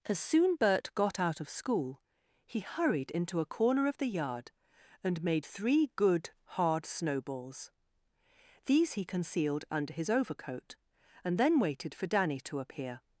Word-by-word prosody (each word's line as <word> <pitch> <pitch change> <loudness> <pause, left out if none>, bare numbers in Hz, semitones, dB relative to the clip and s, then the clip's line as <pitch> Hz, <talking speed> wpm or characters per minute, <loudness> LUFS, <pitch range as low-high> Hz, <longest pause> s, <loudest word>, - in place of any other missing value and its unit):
As 205 -5 +1
soon 350 - +5
Bert 210 - +3
got 200 -2 +1
out 170 -3 0
of 155 - -8
school 140 - -2 0.4
he 225 - -4
hurried 195 - -1
into 170 0 -2
a - - -1
corner 250 - +2
of 285 - -2
the 275 - 0
yard 140 - -4 0.5
and 180 -3 -1
made 160 -4 +1
three 260 - +2
good, 185 -5 +3
hard 160 -3 0
snowballs. 135 -4 -4 1.0
These 310 +4 +5
he 200 -3 -3
concealed 165 -4 -1
under 155 -1 -2
his 165 0 -4
overcoat 215 - -2 0.5
and 180 0 0
then 300 +6 +6
waited 160 - -1
for 190 - -4
Danny 185 -7 +2
to 140 +1 -6
appear. 130 -2 -8
175 Hz, 155 wpm, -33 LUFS, 150-225 Hz, 1.0 s, then